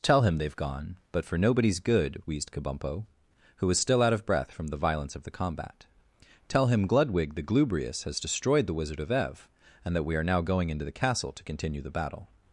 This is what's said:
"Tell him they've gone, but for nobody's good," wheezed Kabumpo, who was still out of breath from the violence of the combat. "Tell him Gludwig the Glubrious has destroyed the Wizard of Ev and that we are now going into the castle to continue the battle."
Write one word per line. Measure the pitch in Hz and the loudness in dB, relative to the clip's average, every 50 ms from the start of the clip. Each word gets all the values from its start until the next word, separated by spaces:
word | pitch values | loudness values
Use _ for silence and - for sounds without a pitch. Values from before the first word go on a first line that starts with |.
"Tell | - - 147 139 | 6 6 6 6
him | 120 101 82 76 | 6 6 4 2
they've | 76 76 - - 80 | 0 -2 -2 -4 -4
gone, | 69 69 69 78 90 90 - _ _ | -4 -4 -6 -8 -10 -12 -14 _ _
but | - 87 80 | -2 -2 -2
for | - 85 | 0 0
nobody's | 82 95 117 127 123 113 110 90 85 | 2 4 4 4 4 4 2 2 0
good," | - - 117 104 76 69 - - - | 0 2 4 4 4 2 -4 -8 -6
wheezed | - 78 73 - - - | -6 -6 -6 -6 -8 -8
Kabumpo, | 71 71 71 69 69 - 69 71 90 107 _ _ _ _ _ _ _ _ _ _ | -6 -6 -6 -6 -4 -6 -6 -6 -6 -10 _ _ _ _ _ _ _ _ _ _
who | _ 95 | _ 0
was | 90 90 - | 2 2 2
still | - - 131 123 | 2 2 4 4
out | 120 117 113 | 4 4 2
of | 104 107 | 0 0
breath | - 98 73 67 - | 0 0 0 0 -4
from | - - 82 76 | -8 -8 -6 -6
the | 78 73 | -4 0
violence | 80 80 78 76 71 69 - | 0 0 0 0 -4 -6 -10
of | 69 - | -12 -12
the | 73 - | -12 -8
combat. | - 92 92 78 - - - - _ - _ _ _ _ _ _ _ - _ - _ _ | -4 -4 -4 -4 -6 -10 -12 -14 _ -20 _ _ _ _ _ _ _ -20 _ -20 _ _
"Tell | _ - 139 135 | _ 2 2 4
him | 120 123 107 98 | 4 4 2 2
Gludwig | 92 113 135 160 135 92 87 80 73 76 | 4 4 2 2 2 2 0 0 0 -4
the | 85 73 | -8 -4
Glubrious | 78 107 135 151 127 95 76 64 60 - - - | 2 4 4 4 4 0 -2 -2 -4 -8 -8 -8
has | - 73 - | -6 -8 -6
destroyed | - - - - - 123 143 151 113 | -6 -6 -6 -4 0 2 2 2 2
the | 90 82 | 0 -2
Wizard | 80 78 76 78 76 | -4 -4 -4 -6 -8
of | 76 73 | -4 -2
Ev | 120 135 98 65 - - - _ _ _ _ - - _ _ | -2 -2 -2 -4 -6 -12 -20 _ _ _ _ -20 -20 _ _
and | 87 87 | -2 -2
that | 85 73 | 0 0
we | 80 80 | 0 -2
are | 78 80 | 0 0
now | 87 92 90 | 2 0 0
going | 85 85 92 92 87 82 | 2 2 0 0 0 0
into | 78 76 71 | -2 -4 -6
the | 71 - | -8 -4
castle | - - 131 120 - - 69 - | -2 -2 -2 0 -2 -4 -8 -10
to | - - | -12 -12
continue | - 78 71 - 78 76 73 67 | -10 -8 -6 -4 -4 -4 -6 -8
the | 69 | -6
battle." | - 85 78 71 - - - _ _ _ _ _ | -6 -4 -6 -6 -8 -12 -16 _ _ _ _ _